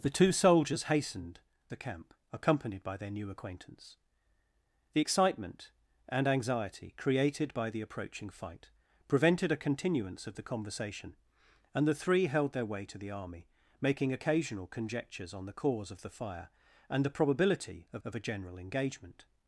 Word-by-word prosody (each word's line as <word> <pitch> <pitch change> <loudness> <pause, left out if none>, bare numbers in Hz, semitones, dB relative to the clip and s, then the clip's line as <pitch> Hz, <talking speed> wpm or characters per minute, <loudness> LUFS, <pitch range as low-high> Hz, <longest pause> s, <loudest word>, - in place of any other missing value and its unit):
The 140 - +2
two 185 +6 +7
soldiers 165 -6 +6
hastened 95 - -1 0.3
the - - -8
camp, - - -10 0.2
accompanied 115 -11 +1
by 95 0 -5
their 100 0 -9
new 105 -1 -7
acquaintance. 95 -1 -14 1.0
The 155 - +4
excitement 155 - +2 0.3
and 135 +2 +1
anxiety 125 -7 -1
created 140 +2 +2
by 115 -2 -2
the 110 0 -5
approaching 110 - -8
fight - - -14 0.4
prevented 170 +4 +5
a 150 - 0
continuance 140 - -1
of 110 - -9
the - - -11
conversation, 105 -3 -7 0.6
and 145 +3 +3
the 155 - +5
three 185 +5 +3
held 150 -4 +1
their 125 -3 -2
way 100 -2 -6
to 100 +1 -13
the 100 0 -10
army, 90 -4 -10 0.3
making 135 -1 +2
occasional 135 - 0
conjectures 110 -5 -7
on 95 -1 -10
the 100 - -11
cause 120 -9 -1
of 95 -3 -14
the - - -10
fire, - - -9 0.4
and 135 +1 +2
the - - +1
probability 155 - +2
of - - -9
of - - -8
a 115 - -5
general 95 -5 -6
engagement. 95 +1 -5
130 Hz, 160 wpm, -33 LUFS, 100-150 Hz, 1.0 s, two